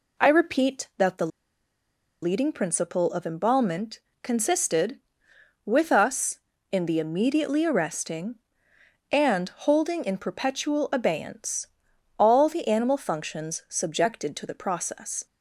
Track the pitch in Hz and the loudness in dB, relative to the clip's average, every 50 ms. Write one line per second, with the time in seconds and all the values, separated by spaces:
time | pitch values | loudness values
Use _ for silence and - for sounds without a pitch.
0 | _ _ _ _ 262 277 302 339 330 330 - 277 262 269 269 - - _ _ - | _ _ _ _ 4 6 6 6 2 2 0 0 0 0 -2 -4 -14 _ _ 0
1 | 190 185 180 - 180 160 _ _ _ _ _ _ _ _ _ _ _ _ _ _ | 0 0 2 -2 -4 -4 _ _ _ _ _ _ _ _ _ _ _ _ _ _
2 | _ _ _ _ 165 175 185 196 269 311 294 - 214 170 - - 175 - - 185 | _ _ _ _ -4 -2 0 0 0 -2 -2 -2 -4 -2 0 -2 -4 -2 0 0
3 | 175 - - 180 - 165 165 165 196 220 254 269 247 185 165 175 220 226 - - | 0 0 0 -2 -6 -6 -6 -2 0 2 2 2 2 0 -2 -4 -6 -10 -12 -20
4 | _ _ _ _ - - 240 233 214 - 359 349 - - 170 160 175 226 285 - | _ _ _ _ -6 -4 -2 -2 0 0 0 0 0 0 0 0 0 0 -4 -12
5 | _ _ _ _ _ _ _ - - _ _ _ _ 208 220 294 330 - 285 208 | _ _ _ _ _ _ _ -20 -20 _ _ _ _ 2 2 2 4 4 4 4
6 | 202 262 - - - - - _ _ _ _ _ _ _ - 190 175 165 165 160 | 4 4 0 -4 -4 -6 -6 _ _ _ _ _ _ _ -2 -2 0 0 0 -2
7 | 156 156 160 180 220 269 285 311 302 - 277 302 320 339 277 185 160 160 - - | -2 -2 -2 0 0 2 2 0 0 0 0 0 0 2 2 0 0 0 -4 -8
8 | - - 165 160 175 220 247 _ _ _ _ _ _ _ _ _ - _ _ _ | -8 -6 -6 -6 -6 -8 -10 _ _ _ _ _ _ _ _ _ -20 _ _ _
9 | _ _ - 285 302 269 208 180 180 190 - - - 294 294 311 311 330 339 339 | _ _ 0 2 2 2 2 0 -2 -6 -10 -2 2 4 4 4 4 0 -2 -4
10 | 262 196 190 - - 196 175 - - 269 269 - - 302 294 294 285 - - 262 | -2 -4 -4 -4 -6 -8 -6 -2 -4 -4 -4 -2 -4 -2 0 -2 0 -2 -2 0
11 | 226 202 165 - - - - - - - - - - _ _ _ _ _ _ _ | 0 0 -2 -2 -6 -10 -14 -10 -8 -8 -6 -6 -8 _ _ _ _ _ _ _
12 | _ _ _ - 208 220 233 262 294 311 302 339 - - 214 220 240 247 277 277 | _ _ _ 4 6 6 8 6 6 4 2 -2 0 0 0 2 2 0 0 0
13 | - - 170 156 - - - 160 156 160 165 - _ _ - - - 160 151 - | -2 -4 -4 -4 -6 -8 -8 -8 -8 -6 -8 -10 _ _ -6 -4 -4 -4 0 0
14 | - 233 226 _ - 151 - - - - 156 _ - 202 180 170 - - - - | 0 0 0 _ -8 -8 -8 -8 -12 -12 -12 _ -4 -4 -4 -4 -4 -8 -10 -10
15 | - - - - - _ _ _ | -12 -10 -10 -10 -10 _ _ _